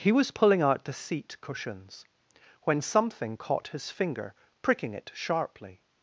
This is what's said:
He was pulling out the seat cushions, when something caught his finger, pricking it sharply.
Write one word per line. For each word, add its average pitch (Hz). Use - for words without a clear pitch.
He 202
was 262
pulling 196
out 135
the 135
seat -
cushions, 98
when 147
something 214
caught -
his -
finger, 120
pricking 151
it -
sharply. 127